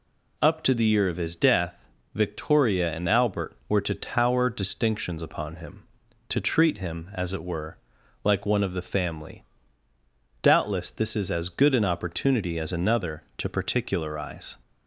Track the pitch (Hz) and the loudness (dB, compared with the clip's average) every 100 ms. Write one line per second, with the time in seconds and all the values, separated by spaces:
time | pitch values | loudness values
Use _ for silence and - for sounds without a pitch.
0 | _ _ _ _ 147 160 139 117 110 107 | _ _ _ _ 0 2 2 4 4 4
1 | 95 85 82 - 135 101 87 - _ _ | 2 0 -4 2 2 2 0 -8 _ _
2 | _ 104 101 - - 151 123 92 85 80 | _ -2 0 -2 2 2 4 2 0 0
3 | 87 113 120 98 80 - _ 104 - 98 | 2 2 2 -2 -6 -10 _ 0 0 -4
4 | - - 120 127 123 113 95 - 113 107 | -2 0 2 2 0 0 -4 0 0 0
5 | - 82 80 - 78 80 78 - - _ | -4 -6 -6 -6 -8 -8 -12 -12 -20 _
6 | _ _ _ 110 - - 165 - 90 82 | _ _ _ -2 0 2 2 2 -4 -4
7 | 87 98 90 92 87 82 78 - _ _ | -6 -4 -4 -4 -4 -4 -6 -12 _ _
8 | _ _ 104 98 101 104 98 90 - 98 | _ _ 0 2 2 2 2 -2 -2 -2
9 | 87 80 76 - _ _ _ _ _ _ | 0 -4 -10 -14 _ _ _ _ _ _
10 | _ _ _ _ 139 160 - 95 - - | _ _ _ _ 4 4 2 -2 -4 -4
11 | 110 110 95 87 85 - 143 131 98 87 | -2 0 0 -2 -2 2 4 4 2 0
12 | 85 - 139 127 87 82 80 85 95 113 | -4 -2 0 2 0 -4 -2 0 0 0
13 | 85 78 _ - - - - 127 - 92 | -2 -8 _ -8 -4 -2 -2 -4 -2 -2
14 | 78 76 71 82 - - _ _ | -2 -6 -8 -10 -12 -12 _ _